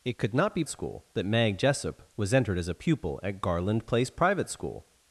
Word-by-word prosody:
It 125 Hz, -2 st, -3 dB
could -, -, -2 dB
not 200 Hz, +11 st, +3 dB
be 170 Hz, -, +1 dB
school -, -, -8 dB
that -, -, -1 dB
Mag 110 Hz, -1 st, +3 dB
Jessup 135 Hz, +6 st, 0 dB
was 105 Hz, +2 st, -1 dB
entered 110 Hz, -9 st, +4 dB
as 90 Hz, 0 st, -3 dB
a 90 Hz, -, -2 dB
pupil 160 Hz, -, -1 dB
at 100 Hz, 0 st, -5 dB
Garland 100 Hz, +5 st, 0 dB
Place 120 Hz, +1 st, +2 dB
private 180 Hz, +8 st, +2 dB
school! -, -, -8 dB
115 Hz, 210 wpm, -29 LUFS, 95-135 Hz, -, entered